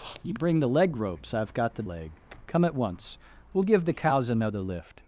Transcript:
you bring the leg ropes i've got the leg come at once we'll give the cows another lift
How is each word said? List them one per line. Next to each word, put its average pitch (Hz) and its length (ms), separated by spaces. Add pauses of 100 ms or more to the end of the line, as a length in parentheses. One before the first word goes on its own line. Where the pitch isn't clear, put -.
(240)
you 170 100
bring 160 260
the 139 80
leg 156 280
ropes 98 380
i've 110 200
got 117 220
the 113 100
leg 82 260 (360)
come 170 180
at 160 100
once 107 440 (340)
we'll 190 120
give 196 200
the 165 80
cows 135 360
another 110 320
lift 92 360 (100)